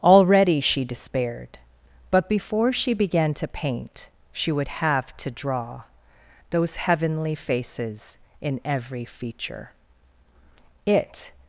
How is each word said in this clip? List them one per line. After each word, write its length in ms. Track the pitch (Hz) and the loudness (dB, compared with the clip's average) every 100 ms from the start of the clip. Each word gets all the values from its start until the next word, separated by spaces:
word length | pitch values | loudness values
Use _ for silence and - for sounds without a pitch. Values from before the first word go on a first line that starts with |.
Already 560 | 175 196 180 196 190 151 | 10 8 10 6 6 4
she 240 | - - | 2 -2
despaired. 760 | 127 120 - 131 120 120 123 - _ _ _ - - | -4 -6 -4 -2 -2 -6 -14 -20 _ _ _ -20 0
But 200 | 185 - | 0 2
before 440 | 214 - 214 240 | -2 0 0 0
she 200 | 247 - | 0 -2
began 400 | 208 196 170 156 | 0 2 2 0
to 140 | 147 156 | -2 -6
paint 640 | - 147 120 123 - - _ _ | -4 -4 -4 -8 -16 -20 _ _
she 200 | - - | -6 -2
would 180 | 143 139 | -2 -2
have 460 | - 160 139 - - | -2 0 0 -2 -10
to 120 | 139 | -10
draw 520 | 120 139 127 117 123 - _ _ _ - - _ | -6 -4 -4 -6 -12 -18 _ _ _ -20 -20 _
those 260 | 170 165 - | 0 0 -2
heavenly 580 | - 165 160 156 160 156 | 0 0 0 -2 -4 -6
faces 800 | - 123 127 - 113 107 - - - - | -2 -2 -2 -8 -8 -8 -16 -18 -20 -8
in 220 | 151 135 | -6 -4
every 400 | - 139 120 127 | -4 -6 -6 -10
feature. 680 | 120 - 120 - - 110 110 _ _ _ _ _ _ _ - _ - _ - | -10 -10 -10 -8 -12 -12 -16 _ _ _ _ _ _ _ -20 _ -20 _ 0
It 460 | 208 - - - - | 2 0 -12 -14 -20